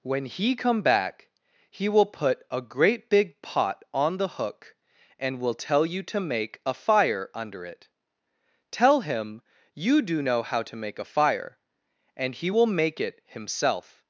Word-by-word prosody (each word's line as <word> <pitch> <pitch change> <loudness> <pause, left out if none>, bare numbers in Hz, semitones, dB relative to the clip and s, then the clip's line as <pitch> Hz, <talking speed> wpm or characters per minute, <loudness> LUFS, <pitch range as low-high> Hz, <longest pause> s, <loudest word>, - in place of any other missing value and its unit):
When 135 +1 -3
he 205 - 0
come 240 -3 +1
back, 390 - +1 0.4
he 200 0 -4
will 210 -1 +6
put - - -1
a - - -3
great 235 +1 +1
big 205 -3 +3
pot - - -2
on 155 +7 +1
the 195 -1 -1
hook - - -8 0.4
and 130 -1 -3
will 125 -1 -1
tell 145 +5 +1
you 180 +3 -4
to 205 - -4
make 115 - -4
a 130 - 0
fire 130 - +2
under 105 -5 -9
it. 90 - -14 0.8
Tell 270 +5 +6
him 110 - -5 0.3
you 255 - +3
do 160 - -2
know 125 -4 +1
how 115 -1 -2
to 115 - -13
make 105 -2 -8
a - - -6
fire, 150 -2 0 0.6
and 130 -1 -3
he 170 +9 -3
will 230 +5 +5
make 160 -7 0
it - - -4
himself. 110 -6 -3
155 Hz, 170 wpm, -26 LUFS, -, 0.8 s, will